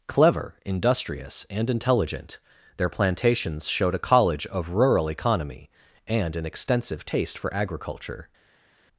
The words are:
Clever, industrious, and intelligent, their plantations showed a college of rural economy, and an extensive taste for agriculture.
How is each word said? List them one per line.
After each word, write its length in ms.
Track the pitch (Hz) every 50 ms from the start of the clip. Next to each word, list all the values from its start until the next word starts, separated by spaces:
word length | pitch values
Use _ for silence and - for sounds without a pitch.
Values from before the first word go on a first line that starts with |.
| _
Clever, 480 | - - 139 151 170 113 80 82 - - _ _
industrious, 800 | 98 95 92 85 120 127 - - - 76 69 67 - - - - _
and 200 | 92 104 117 120
intelligent, 720 | 120 113 - 123 131 113 85 80 - 71 - - - - _ _ _ _ _ - _
their 120 | - 90 85
plantations 760 | - - 101 95 90 - - 120 120 - - 92 78 78 -
showed 280 | - - - 95 90 87
a 40 | 87
college 460 | - - 127 127 110 90 78 73 -
of 240 | - - 95 82 85
rural 360 | 90 101 127 139 117 92 80 78
economy, 600 | - - - 120 110 87 76 71 65 - - _ _ _ _ _ _ _ _
and 280 | - 113 113 95 82 80
an 100 | 82 80
extensive 600 | 80 - - - - 127 123 - - 80 78 -
taste 320 | - - 127 87 - -
for 160 | - - - -
agriculture. 720 | 101 107 92 90 - - - - - - - - 52 - _ _ _ _ _ _ _ _ _ _ _ _ _ _